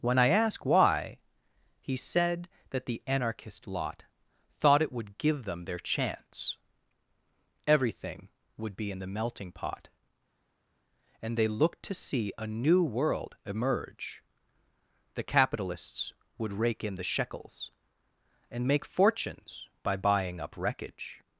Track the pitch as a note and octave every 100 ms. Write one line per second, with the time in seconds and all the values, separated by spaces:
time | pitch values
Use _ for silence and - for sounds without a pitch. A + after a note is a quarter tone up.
0 | A#2+ B2+ B2 F#3+ A3+ - B2+ F3 B2+ D2+
1 | F2+ A#2+ _ _ _ _ _ _ - B2+
2 | - F3 E3+ F3 E3+ _ _ B2+ - A2+
3 | - C3+ A#2+ - A2 - - F#2 D2+ -
4 | - _ _ _ _ _ D3 C#3+ D3+ B2
5 | G#2+ - D3 D3 G2+ F2 F2 F2+ - -
6 | A#2+ - _ - - - _ _ _ _
7 | _ _ _ _ _ _ - D3+ B2+ -
8 | - - F#2 _ _ - A2 G2 G#2 F#2+
9 | F#2+ G2+ A#2+ - F#2 - D#2 - - _
10 | _ _ _ _ _ _ _ _ _ _
11 | _ _ A2+ A2+ A2 G#2+ E3 - - F#3+
12 | - C3 G#2 - A2 A2 C3+ F3+ D#3+ A2
13 | D3+ F2+ - - - G2+ B2+ G2+ - -
14 | - - _ _ _ _ _ _ _ _
15 | _ - - C#3+ C3 G#2+ F#2 E2+ - -
16 | - _ _ - A2 G2+ A#2 A2+ G#2+ F#2+
17 | F2+ - B2 - - - - _ _ _
18 | _ _ _ _ _ A#2+ B2 C#3+ - -
19 | G3+ - - - - - - _ G#2 G2
20 | G#2 G2+ F#2 F2 D2 - F#2 - C2 -
21 | - - _